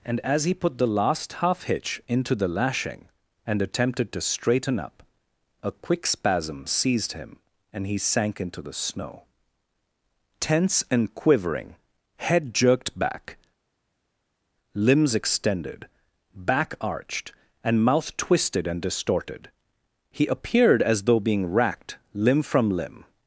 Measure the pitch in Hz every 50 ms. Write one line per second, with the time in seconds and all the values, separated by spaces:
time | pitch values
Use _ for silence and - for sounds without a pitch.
0 | _ - 117 117 - 127 139 156 147 170 185 - - 170 135 120 127 117 104 104
1 | 104 123 160 - - - - - 170 180 180 - - - 98 69 - - - -
2 | _ - 117 127 127 - 131 101 101 90 82 92 120 135 120 - - 76 57 -
3 | - _ _ _ _ _ _ _ _ - 107 101 98 95 - - 120 127 123 -
4 | 120 - - 90 - - - - - - 120 131 131 139 131 98 71 55 _ _
5 | - _ _ _ _ _ _ _ _ _ _ _ - 101 - _ - - 175 170
6 | - - - - - 202 185 87 80 78 73 69 69 - - - - 131 127 113
7 | 98 - - 80 67 55 - _ _ _ _ _ _ _ - 104 101 95 104 98
8 | - - - 123 104 107 104 - 95 90 - - 73 71 - - - - - 101
9 | 80 - - - - _ _ _ _ _ _ _ _ _ _ _ _ _ _ _
10 | _ _ _ _ _ _ _ _ - - 156 160 180 185 - - - _ 123 120
11 | 113 - _ - - 156 147 113 90 85 76 64 52 50 - _ _ _ _ _
12 | _ _ _ _ - - 170 175 156 123 107 - 127 123 127 127 - - - 92
13 | 85 - - - _ - - _ _ _ _ _ _ _ _ _ _ _ _ _
14 | _ _ _ _ _ _ _ _ _ _ _ _ _ _ _ 101 104 120 135 151
15 | 156 139 113 104 - - - - - 107 98 87 73 64 - - - - _ _
16 | _ _ _ _ _ _ _ 98 90 95 127 139 156 - - _ - 104 82 -
17 | - - - - - - - _ _ _ _ _ - 117 117 113 110 123 135 160
18 | 156 - - - - - 175 - - - - 95 80 85 85 87 82 92 - -
19 | - - 95 82 - - - - - - _ _ _ _ _ _ _ _ _ _
20 | _ _ _ - 147 - - - - - - 233 247 208 135 110 - 110 113 104
21 | 98 117 120 113 101 110 107 101 92 85 87 113 120 107 85 _ - - - -
22 | _ _ - 104 107 120 135 151 147 - - 139 117 104 95 87 76 - - -
23 | - _ _ _ _